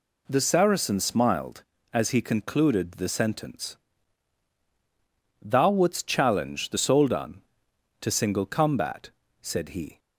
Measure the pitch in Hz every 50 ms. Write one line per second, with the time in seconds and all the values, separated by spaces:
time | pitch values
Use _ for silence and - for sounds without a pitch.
0 | _ _ _ _ _ - 135 135 131 - - 165 196 214 202 170 - - 101 95
1 | - - - 113 120 117 95 73 67 64 - - _ _ _ _ _ _ - 117
2 | 110 - - 120 - - 123 110 - - - 143 156 151 117 95 90 87 87 -
3 | 90 92 - - 113 110 107 - - - - - - - - _ _ _ _ _
4 | _ _ _ _ _ _ _ _ _ _ _ _ _ _ _ _ _ _ _ _
5 | _ _ _ _ _ _ _ _ - 107 113 127 151 190 202 190 180 170 - -
6 | - - - - 139 127 104 90 69 69 71 71 - - - 98 - - 135 143
7 | 147 127 104 76 67 73 87 98 _ _ _ _ _ _ _ _ _ _ _ _
8 | - 117 - - 120 104 98 104 95 - - - 156 151 147 107 82 67 - -
9 | - - _ _ _ _ _ _ - - - 90 80 - - 92 78 - - _
10 | _ _ _